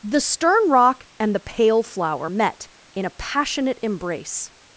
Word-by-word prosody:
The 255 Hz, +8 st, +1 dB
stern 355 Hz, -, +3 dB
rock 255 Hz, -1 st, +5 dB
and 215 Hz, -2 st, 0 dB
the -, -, -6 dB
pale 225 Hz, 0 st, +3 dB
flower 160 Hz, -8 st, -4 dB
met 205 Hz, +6 st, -2 dB, 0.3 s
in 195 Hz, -, -5 dB
a 180 Hz, -, -3 dB
passionate 280 Hz, -, -2 dB
embrace. 180 Hz, -7 st, -5 dB
225 Hz, 150 wpm, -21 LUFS, 195-265 Hz, 0.3 s, rock